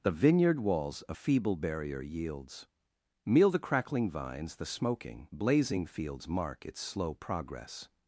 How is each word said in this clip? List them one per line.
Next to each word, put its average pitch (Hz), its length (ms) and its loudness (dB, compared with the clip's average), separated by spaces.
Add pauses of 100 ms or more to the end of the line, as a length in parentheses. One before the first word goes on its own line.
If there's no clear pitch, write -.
The 104 60 4
vineyard 156 500 6
walls 85 480 0
a 85 60 -6
feeble 107 480 2
barrier 76 460 -4
yields; 76 640 -8 (560)
meal 170 260 8
The 170 80 0
crackling 127 520 0
vines, 71 460 -6
the 80 100 -8
smoking, 64 640 -6
blazing 104 540 0
fields 73 420 -8
Mark 82 380 -4
its - 140 -12
slow 85 340 -4
progress. 67 760 -8 (180)